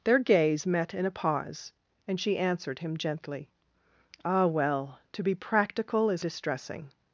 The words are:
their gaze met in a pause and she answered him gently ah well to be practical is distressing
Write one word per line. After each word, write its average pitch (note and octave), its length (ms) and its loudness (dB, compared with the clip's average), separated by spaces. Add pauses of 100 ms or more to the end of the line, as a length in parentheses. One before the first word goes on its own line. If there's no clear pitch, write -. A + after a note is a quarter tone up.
their A#3 140 4
gaze D#3+ 480 4
met F3 300 0
in F#3 100 -2
a F#3+ 60 0
pause D3+ 600 -4 (340)
and F#3+ 120 -2
she G3 160 0
answered F3 440 -2
him D#3+ 180 -6
gently D3+ 520 -6 (760)
ah F#3 220 4
well C#3+ 500 0 (140)
to - 100 -8
be F#3+ 140 0
practical A3 760 0
is F3+ 140 -2
distressing - 680 -6 (240)